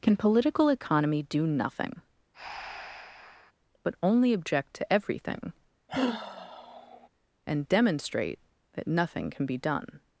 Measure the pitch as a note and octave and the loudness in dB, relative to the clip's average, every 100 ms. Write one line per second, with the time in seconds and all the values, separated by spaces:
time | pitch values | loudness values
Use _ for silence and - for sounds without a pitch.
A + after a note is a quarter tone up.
0 | - G3+ G#3+ A3 C#4+ - D4+ C4+ - D3+ | 4 4 4 4 2 4 4 2 2 2
1 | D3 D3+ D3 D3 D#3+ C#3+ G#2 - - - | 2 0 0 0 0 0 -2 -4 -6 -8
2 | _ _ _ - - - - - - - | _ _ _ -18 -14 -12 -12 -14 -16 -18
3 | - - - - _ _ _ _ - - | -20 -20 -20 -20 _ _ _ _ -6 0
4 | F3+ A#3 B3 G#3+ D#3+ D3 - - - G#3 | 2 4 4 2 0 -2 -2 -10 0 0
5 | - - - - - - _ _ _ C4+ | 2 -6 -6 -8 -8 -12 _ _ _ -2
6 | B3+ A3+ - - - - - - - - | -2 -2 -10 -14 -18 -18 -20 -20 -20 -20
7 | - _ _ _ - D3+ C#3+ G3 A#3+ D3+ | -20 _ _ _ -4 -4 2 4 4 2
8 | - A#2 E2 - _ _ _ - - E3+ | -4 -4 -4 -8 _ _ _ -10 -2 0
9 | E3+ - - - C#3 B2+ D#3 D3 - D3+ | 0 -4 -8 -6 -6 -2 -2 -4 -6 -20
10 | _ _ | _ _